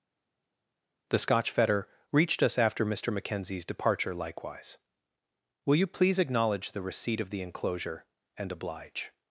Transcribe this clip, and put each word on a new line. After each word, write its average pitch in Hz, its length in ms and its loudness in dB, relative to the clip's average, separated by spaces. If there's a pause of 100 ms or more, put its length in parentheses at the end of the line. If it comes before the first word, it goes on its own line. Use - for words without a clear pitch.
(1080)
The 110 80 4
Scotch 117 320 2
fetter 104 380 2 (240)
reached 160 300 2
us 127 160 2
after 113 260 2
Mister 104 260 -2
MacKenzie's 98 540 -4
departure, 101 500 -2
likewise. 82 640 -8 (880)
Will 143 120 6
you 185 100 4
please 185 340 2
acknowledge 113 520 2
the 98 100 -4
receipt 107 400 -2
of 95 100 -4
the 98 120 -4
enclosure 90 640 -4 (320)
and 95 140 -6
oblige?" 82 600 -8 (180)